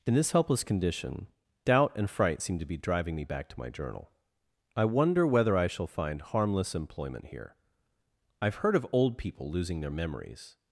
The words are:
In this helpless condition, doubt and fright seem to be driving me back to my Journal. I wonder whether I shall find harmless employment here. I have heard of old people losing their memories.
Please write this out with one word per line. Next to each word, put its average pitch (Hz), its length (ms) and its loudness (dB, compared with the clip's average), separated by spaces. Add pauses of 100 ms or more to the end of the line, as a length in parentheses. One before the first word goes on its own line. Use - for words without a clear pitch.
In 117 120 4
this 156 160 4
helpless 160 320 2
condition, 87 640 -2 (360)
doubt 131 320 4
and 104 140 -2
fright 85 320 0
seem 92 200 -4
to 80 60 -6
be 80 120 -6
driving 85 380 -2
me 76 100 -4
back 71 240 -6
to - 100 -16
my - 100 -8
Journal. 58 400 -10 (680)
I 110 80 2
wonder 160 420 2
whether 117 300 4
I 90 100 4
shall 85 220 -4
find 76 340 -4
harmless 101 540 -2
employment 71 500 -8
here. - 300 -14 (840)
I 104 60 0
have 104 100 0
heard 208 200 2
of 131 160 2
old 123 260 4
people 71 320 -6
losing 85 300 -2
their 73 100 -4
memories. 73 680 -6 (140)